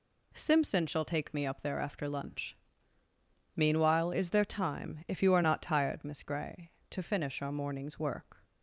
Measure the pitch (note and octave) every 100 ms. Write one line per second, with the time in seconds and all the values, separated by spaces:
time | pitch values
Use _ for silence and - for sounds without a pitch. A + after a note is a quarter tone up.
0 | _ _ _ - - D#4+ D4+ F#3 D#3+ D#3+
1 | D#3 E3 - D3 C#3 C3+ D3 C#3+ C#3 -
2 | D3 C#3+ - - - - _ _ _ _
3 | _ _ _ _ _ - D#3 D#3 D#3 D#3+
4 | E3+ E3+ F3 G#3 G#3 - E3+ C#3+ - D3+
5 | - F#3 F#3+ F3+ E3+ D#3 - D#3 C#3 D3+
6 | D3 D3 - D3 D3 - E3+ _ _ -
7 | F3 F#3+ C#3+ - C#3+ D3 C#3+ C#3 C#3 -
8 | D3+ - - - _ _